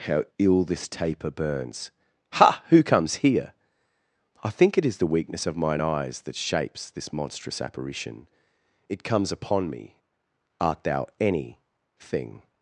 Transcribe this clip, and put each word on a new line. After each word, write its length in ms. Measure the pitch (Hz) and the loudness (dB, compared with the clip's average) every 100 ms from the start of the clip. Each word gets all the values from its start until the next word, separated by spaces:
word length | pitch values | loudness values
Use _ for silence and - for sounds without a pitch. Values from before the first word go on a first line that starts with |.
How 180 | - 78 - - | 0 -2 -2 0
ill 240 | 98 92 | 4 4
this 240 | 87 87 - | 2 -4 -6
taper 420 | - 85 78 78 | -4 -4 -4 -6
burns! 600 | 69 78 69 62 - - _ _ _ _ | -4 -4 -4 -6 -12 -16 _ _ _ _
Ha! 320 | - - - - | 4 4 4 6
who 120 | 165 | 6
comes 360 | - 110 82 - | 8 2 2 0
here? 360 | 139 101 67 _ _ _ _ _ _ _ _ _ | 2 2 -2 _ _ _ _ _ _ _ _ _
I 60 | 110 | -8
think 260 | - 185 | 4 4
it 100 | 196 | 6
is 120 | 147 98 | 0 0
the 80 | |
weakness 420 | 87 82 78 85 90 | 2 2 0 -6 -4
of 120 | 80 | 0
mine 240 | 78 76 | 0 0
eyes 420 | 80 76 67 62 | 0 -2 -4 -8
That 140 | 73 - | -12 -8
shapes 560 | - 85 69 - - | -4 -2 -2 -8 -14
this 200 | - - | -12 -8
monstrous 480 | 78 73 - - - | -6 -6 -8 -12 -8
apparition. 680 | 60 - 65 69 57 57 - _ _ _ _ _ _ | -8 -8 -8 -8 -10 -14 -20 _ _ _ _ _ _
It 140 | 101 | -10
comes 300 | - 110 95 | 0 0 0
upon 380 | 85 - 98 87 | -4 -2 -2 -2
me. 260 | 62 52 _ _ _ _ _ _ _ | -6 -14 _ _ _ _ _ _ _
Art 240 | 85 76 | -2 0
thou 240 | 82 69 - _ | -2 -2 -4 _
any 380 | 107 85 62 - _ _ _ _ | 0 0 -4 -14 _ _ _ _
thing? 460 | - 78 58 52 _ _ | -6 -6 -6 -14 _ _